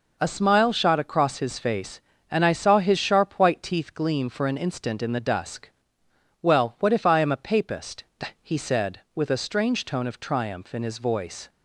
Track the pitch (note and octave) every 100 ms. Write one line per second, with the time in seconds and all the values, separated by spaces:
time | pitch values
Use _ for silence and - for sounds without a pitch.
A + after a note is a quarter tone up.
0 | _ _ D3+ - G3+ G3+ A#3 A3+ F3+ D#3
1 | D3 D#3+ C#3 - C3 - B2 G#2 F2+ -
2 | _ _ _ D#3+ E3+ E3 G3+ G#3 F#3 F#3+
3 | - G3 G3 - F#3 - - F3 D3 -
4 | D#3+ D3 B2 - C#3 C3+ F3+ - B2 G#2+
5 | A#2 A#2+ A2+ G#2 - - - _ _ _
6 | _ _ _ _ E3+ D3 A#2 _ G#3 A3+
7 | F3+ D#3+ D3 C3+ - A3 - F2 - -
8 | _ _ - _ - D#3 - B2 G2 F#2
9 | _ - D3 F3 - G#3 A3+ B3 - C3
10 | B2 - - C3+ A2 F2+ - A#2+ A#2 A2+
11 | B2 A2+ F2 - - _